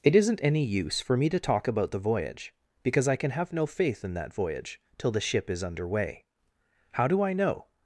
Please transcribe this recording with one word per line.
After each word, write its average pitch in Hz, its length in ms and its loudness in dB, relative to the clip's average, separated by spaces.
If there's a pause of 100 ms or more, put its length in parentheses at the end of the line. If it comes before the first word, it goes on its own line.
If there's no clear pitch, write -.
It 151 120 6
isn't 214 260 4
any 147 240 2
use 98 340 -2
for - 160 0
me 143 140 2
to 175 100 0
talk 104 280 0
about 107 240 0
the 101 80 -4
voyage, 98 560 -4 (260)
because 131 260 2
I 139 80 2
can 139 160 -4
have 165 220 -4
no 160 140 0
faith 151 360 -2
in 90 120 -6
that 80 180 -6
voyage 80 460 -4 (180)
till 127 140 0
the 107 100 0
ship - 280 -2
is 90 140 -2
under 87 240 -6
way. 98 380 -4 (680)
How 123 160 2
do 190 140 2
I 190 120 0
know 185 340 0 (180)